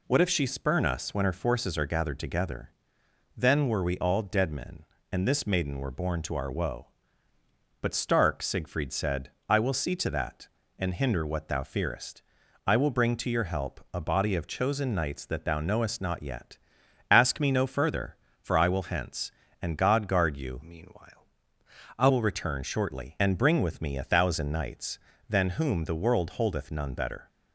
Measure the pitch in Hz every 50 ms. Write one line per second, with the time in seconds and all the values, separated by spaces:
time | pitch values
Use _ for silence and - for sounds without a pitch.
0 | _ _ 123 131 135 - - - 139 127 - - _ 151 165 170 107 71 64 -
1 | - - - 104 98 95 90 - - 120 120 120 - 92 82 80 76 71 85 82
2 | 80 78 69 - - 69 - 85 92 85 67 57 60 - _ _ _ _ _ _
3 | _ _ _ _ _ _ _ 110 117 127 139 151 147 127 113 98 90 87 90 -
4 | - 90 92 107 104 92 - 98 95 82 76 69 - - - - - _ _ _
5 | _ _ - 92 92 113 135 - - 104 98 87 78 71 69 67 69 69 65 67
6 | 87 90 87 85 82 - 82 71 67 67 65 78 85 76 62 58 - _ _ _
7 | _ _ _ _ _ _ _ _ _ _ _ _ _ _ _ _ - 101 - -
8 | - - 170 160 107 80 73 - - - - 95 78 - - 80 73 65 - -
9 | - 73 69 67 67 - _ _ _ - 107 107 113 131 131 - - - 180 180
10 | - 87 71 71 62 57 - _ - _ _ _ _ _ _ - 92 92 90 90
11 | 135 131 107 85 80 73 78 78 - - 73 69 69 - - 104 90 69 57 -
12 | - - - - _ _ _ _ _ _ _ _ _ - 104 120 139 147 117 123
13 | 120 117 120 113 - 127 117 120 107 82 87 73 69 65 - - - _ - 90
14 | 80 85 82 95 98 107 98 85 80 - - - 127 135 143 139 143 131 110 87
15 | 78 71 71 - - _ - 78 - 82 76 76 78 87 104 117 117 104 - -
16 | 95 90 85 - 73 69 62 57 - _ - _ _ _ _ _ _ _ _ _
17 | - _ 101 113 127 - - - 147 139 135 131 131 131 - 143 147 - 95 65
18 | 57 - - _ _ _ _ _ _ - 90 80 85 90 92 95 90 - 92 73
19 | 60 - - - - - _ _ _ _ _ _ - 85 80 - 92 98 107 113
20 | 107 95 98 90 85 80 71 69 65 64 65 65 76 82 85 82 85 - - -
21 | - - - - _ _ _ _ _ _ _ _ _ _ - - - - - -
22 | 123 135 135 123 113 107 - - - 82 71 67 67 - - 110 104 - - 65
23 | 62 67 - - 101 98 95 90 117 147 170 156 101 82 - - 82 73 69 67
24 | 67 - 87 87 90 92 78 - 73 71 76 80 71 57 - _ - - - -
25 | _ - _ _ _ - 104 98 92 92 87 - 160 147 104 85 80 80 82 80
26 | 90 117 123 98 87 87 - - 117 107 - 69 - - 80 76 73 69 62 64
27 | 65 57 53 50 - _ _ _ _ _